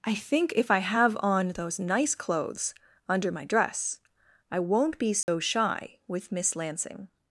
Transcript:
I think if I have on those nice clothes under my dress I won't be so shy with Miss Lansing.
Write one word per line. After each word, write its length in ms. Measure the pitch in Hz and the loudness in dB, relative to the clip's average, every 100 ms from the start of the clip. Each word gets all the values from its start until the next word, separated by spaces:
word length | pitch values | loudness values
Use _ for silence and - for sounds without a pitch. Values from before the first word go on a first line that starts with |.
I 120 | - | -2
think 380 | 208 - 294 339 | -4 0 0 2
if 160 | 226 226 | 0 2
I 80 | 190 | 2
have 380 | 190 226 240 214 | 2 4 4 4
on 280 | 202 190 185 | 2 2 0
those 300 | 175 170 - | -2 -6 -4
nice 360 | 180 208 294 | 0 2 2
clothes 580 | - - 165 - - - - - _ - | -2 0 0 0 -4 -6 -8 -20 _ -2
under 240 | 190 185 | 0 0
my 140 | 170 | -4
dress 540 | 143 220 - - - - _ _ _ _ _ | 0 2 2 -2 -6 -8 _ _ _ _ _
I 80 | 175 | -2
won't 380 | 175 208 311 - | 2 2 2 2
be 160 | 226 | 0
so 260 | 202 - 165 | 0 0 -2
shy 600 | - 226 220 - - _ - | 0 0 0 0 -8 _ -6
with 240 | 185 - | -6 -4
Miss 240 | 180 175 160 | -2 -2 -2
Lansing. 500 | 160 156 - - 196 _ _ | -4 -6 -8 -10 -16 _ _